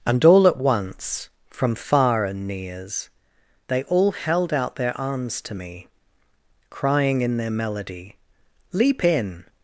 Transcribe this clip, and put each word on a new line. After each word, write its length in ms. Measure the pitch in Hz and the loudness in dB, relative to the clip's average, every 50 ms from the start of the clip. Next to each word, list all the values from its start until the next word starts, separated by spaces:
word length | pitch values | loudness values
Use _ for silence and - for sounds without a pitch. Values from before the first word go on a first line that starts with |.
| - | 0
And 200 | 120 123 123 151 | 0 0 6 6
all 220 | 160 185 196 190 | 8 8 8 6
at 100 | 185 - | 4 2
once 720 | 127 131 139 120 104 98 92 - - - - - - - - _ _ _ _ | 4 0 0 2 0 -2 -6 -10 -12 -10 -10 -10 -10 -12 -16 _ _ _ _
from 260 | - - 135 120 113 | -4 -2 -2 -2 -2
far 500 | - - - - 143 131 123 117 113 104 | -4 -2 2 2 4 4 4 2 0 0
and 220 | 95 98 98 98 | -2 -4 -6 -6
nears, 600 | 98 98 95 92 92 90 92 95 98 - - - - _ _ _ _ _ _ _ _ _ _ _ | -6 -6 -6 -8 -8 -8 -10 -10 -10 -10 -10 -10 -12 _ _ _ _ _ _ _ _ _ _ _
They 160 | - 131 127 135 | -2 -2 -2 0
all 300 | - 180 180 196 202 180 | 0 2 4 4 2 0
held 400 | - - 160 165 180 180 156 156 | -2 -2 -2 0 0 0 0 0
out 240 | 139 127 123 _ | -2 -2 -2 _
their 200 | - 123 123 - - | -2 -4 -2 -2 -4
arms 420 | 135 135 135 131 127 120 - - - | -4 -4 -4 -4 -4 -6 -8 -10 -10
to 120 | - 107 | -10 -10
me, 360 | 92 90 87 87 90 - _ _ _ _ _ _ _ _ _ _ _ _ _ _ _ _ _ | -10 -10 -10 -12 -16 -18 _ _ _ _ _ _ _ _ _ _ _ _ _ _ _ _ _
Crying 540 | - - - 139 143 147 139 135 135 131 123 | -8 -4 0 0 2 2 2 2 2 2 2
in 140 | 120 120 | 0 0
their 140 | 117 113 113 | 0 0 -2
melody, 680 | 110 110 113 110 104 104 98 98 92 90 92 98 - _ _ _ _ _ _ _ _ _ _ _ - | -2 -2 -2 -2 -4 -6 -6 -8 -10 -12 -12 -16 -20 _ _ _ _ _ _ _ _ _ _ _ 0
"Leap 320 | 185 240 277 269 269 - | 2 2 2 2 2 2
in! 400 | 175 170 131 107 95 87 85 - _ _ _ | 2 2 2 0 -4 -6 -12 -16 _ _ _